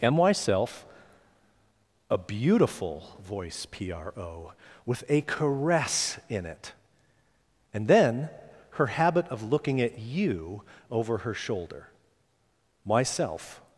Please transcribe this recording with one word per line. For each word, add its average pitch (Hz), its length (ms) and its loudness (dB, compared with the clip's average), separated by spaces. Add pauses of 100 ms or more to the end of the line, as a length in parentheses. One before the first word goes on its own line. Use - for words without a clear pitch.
MYSELF. 147 760 2 (1200)
A 107 80 2
beautiful 104 1080 0
voice 92 460 -8
P 92 200 -8
R 85 260 -10
O. 85 360 -12 (320)
With 123 220 -4
a 147 140 4
caress 147 1080 0
in 92 200 -4
it! - 260 -14 (1000)
And 104 140 -2
then, 151 420 6 (420)
her 147 160 0
habit 165 400 2
of 110 160 -6
looking 135 380 0
at 117 180 0
you 110 640 -4 (260)
over 113 300 -2
her 110 140 -4
shoulder. 87 560 -6 (960)
MYSELF. 113 760 -2 (160)